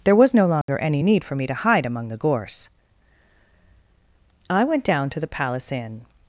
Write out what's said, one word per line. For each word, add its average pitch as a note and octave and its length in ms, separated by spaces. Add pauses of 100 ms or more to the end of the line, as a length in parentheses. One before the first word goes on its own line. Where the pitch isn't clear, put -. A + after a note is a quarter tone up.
There G3 120
was B3+ 180
no G3+ 140
longer D3+ 320
any D3+ 240
need F#3+ 240
for C#3 100
me C3+ 120
to C3+ 60
hide F#3+ 320
among A#2+ 220
the A2+ 100
gorse. B2 520 (1800)
I F#3+ 140
went D4+ 220
down C#3+ 240
to D#3 100
the D#3+ 80
Palace B2+ 440
Inn. A2+ 300 (260)